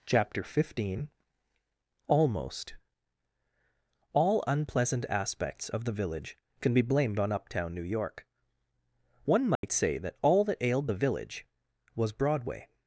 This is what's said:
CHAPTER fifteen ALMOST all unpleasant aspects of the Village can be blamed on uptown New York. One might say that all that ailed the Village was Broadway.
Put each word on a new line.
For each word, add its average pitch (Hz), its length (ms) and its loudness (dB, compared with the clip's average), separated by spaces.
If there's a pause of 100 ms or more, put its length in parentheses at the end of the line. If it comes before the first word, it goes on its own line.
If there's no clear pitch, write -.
CHAPTER 104 380 2
fifteen 110 680 -2 (960)
ALMOST 120 680 2 (1400)
all 185 320 4
unpleasant 131 640 0
aspects - 640 -4
of 117 180 -4
the 117 60 0
Village 87 440 -4 (260)
can 120 120 2
be 123 80 6
blamed 120 380 0
on 101 120 0
uptown 87 440 -4
New 87 80 -6
York. 101 420 -4 (1000)
One 233 220 4
might - 240 -2
say 73 280 0
that 87 240 -8
all 185 220 6
that 214 160 -2
ailed 123 260 0
the 110 80 0
Village 92 520 -2 (480)
was 110 200 0
Broadway. 139 540 -2 (180)